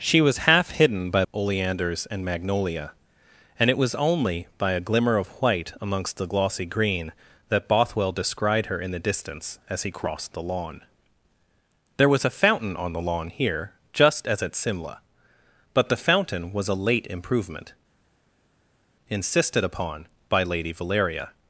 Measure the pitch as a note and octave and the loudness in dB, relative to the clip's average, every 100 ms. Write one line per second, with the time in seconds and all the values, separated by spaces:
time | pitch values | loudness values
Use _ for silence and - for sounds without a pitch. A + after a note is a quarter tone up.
0 | - D#3+ D3 B2 - E3 - - D#3 G2 | 4 4 4 4 4 4 2 2 4 4
1 | F2+ F#2+ F#2+ G#2+ G2+ G2 F#2 F2+ F2 E2+ | 0 2 0 -2 -2 0 0 0 -2 -4
2 | - G2+ F2+ E2+ F#2 G2 F#2+ E2 D2 - | -6 -6 -4 -4 -2 0 0 -4 -8 -14
3 | _ _ _ _ _ - A#2 C3 B2+ - | _ _ _ _ _ 2 2 4 0 2
4 | D3+ F3 A2 E2+ F2 _ G2 F2+ F2+ A2+ | 0 2 0 -2 -6 _ 0 0 2 2
5 | A#2+ A2 F#2 - B2+ F#2 E2 - G#2 G2 | 4 2 0 0 0 0 -4 -8 -4 -2
6 | F2+ - F2+ G2 G2 - F2 A2 G#2+ F2+ | -4 -6 -2 0 0 -2 -6 -2 0 -2
7 | D#2+ - - _ _ G#2 - G#2+ A#2 - | -8 -14 -20 _ _ -2 2 2 2 0
8 | F#2+ F2+ F2 - G#2 A2 G#2+ F#2 F2+ F2 | -2 -2 -4 -2 0 0 0 -4 -4 -2
9 | G#2 G2 - D2+ - - - F#2+ - - | -2 -4 -8 -12 -12 -16 -8 -6 -6 -6
10 | E2+ D2+ - F2 E2+ F2+ E2 C#2+ _ _ | -6 -6 -10 -8 -6 -6 -6 -12 _ _
11 | _ _ _ _ _ _ _ _ _ - | _ _ _ _ _ _ _ _ _ 4
12 | C#3 C#3 B2+ - G3+ A3 A2 F2 F2 E2 | 4 6 0 2 2 2 -4 -4 -4 -4
13 | F2 E2+ E2 - B2 D#2 G2 _ _ - | -2 -2 -4 -2 -2 -2 -8 _ _ 4
14 | D3 - - G#2+ F2+ - A#2+ F#2+ D#2 - | 6 6 -4 -2 -2 -4 -4 -4 -8 -14
15 | _ _ _ _ _ _ _ - - A#2 | _ _ _ _ _ _ _ 0 2 0
16 | - F#3 F#3+ F#2 E2+ G2+ G2+ F#2+ G2+ A#2+ | 2 2 2 -6 -4 -4 -2 0 0 0
17 | - F2+ - B2 F2+ D#2+ - - _ _ | -2 -10 -2 -2 -2 -12 -14 -20 _ _
18 | _ _ _ _ _ _ _ _ _ _ | _ _ _ _ _ _ _ _ _ _
19 | _ G#2 - E3+ - A#2+ F#2+ - E2+ D2+ | _ -4 0 0 2 0 -2 -4 -6 -6
20 | E2 _ _ G2 F2+ E2+ E2 E2 F2 G#2 | -14 _ _ 0 2 -2 -4 -6 -2 0
21 | F#2 D2+ C#2 _ | 0 -2 -10 _